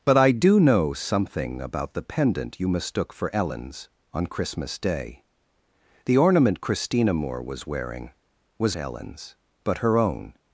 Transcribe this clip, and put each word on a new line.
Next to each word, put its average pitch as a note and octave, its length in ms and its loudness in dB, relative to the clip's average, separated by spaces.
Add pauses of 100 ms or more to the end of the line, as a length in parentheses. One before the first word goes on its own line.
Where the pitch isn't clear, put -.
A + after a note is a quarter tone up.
"But C3+ 140 4
I C3+ 140 6
do F3+ 280 6
know G#2 340 6
something C#2+ 680 -4
about C#2 320 -8
the F2 80 -6
pendant D#2+ 580 -2
you F#2 80 0
mistook F2 460 -4
for - 220 -6
Ellen's, C2+ 540 -6 (240)
on E2+ 140 -2
Christmas - 520 -8
Day. C2+ 440 -6 (800)
The B2+ 120 2
ornament D3 440 4
Christina A2 520 0
Moore C2 300 -4
was C2 240 -10
wearing, B1 440 -8 (480)
was G#2 180 -2
Ellen's, - 580 -12 (300)
but G2 140 0
her A#2 200 2
own." C2 360 -2 (180)